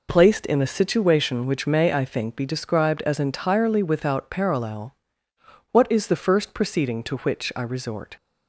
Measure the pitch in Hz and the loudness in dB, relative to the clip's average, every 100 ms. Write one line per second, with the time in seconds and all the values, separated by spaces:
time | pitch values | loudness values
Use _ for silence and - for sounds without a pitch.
0 | - 175 185 214 - 143 131 - 190 233 | 2 6 6 6 -2 0 0 0 0 2
1 | 180 156 - 123 127 135 - 151 165 143 | 4 2 2 -2 -2 -2 0 2 2 0
2 | 131 127 110 - 139 156 - 165 156 151 | -2 -4 -4 -6 -6 -6 -2 0 0 0
3 | - 147 143 - - 208 226 214 175 156 | -2 0 -2 -2 -2 0 2 0 0 -2
4 | 147 135 - - 196 135 113 107 107 _ | -2 -4 -4 -4 -2 -2 -4 -8 -12 _
5 | _ _ _ _ - - _ 226 254 226 | _ _ _ _ -20 -20 _ 2 4 0
6 | - 165 - 196 - - 208 - 131 113 | 0 -2 2 0 0 -4 -2 0 -2 -4
7 | - 131 143 - - - 117 127 123 107 | -6 -4 -4 -4 -6 -8 -6 -6 -8 -10
8 | - - _ _ | -12 -20 _ _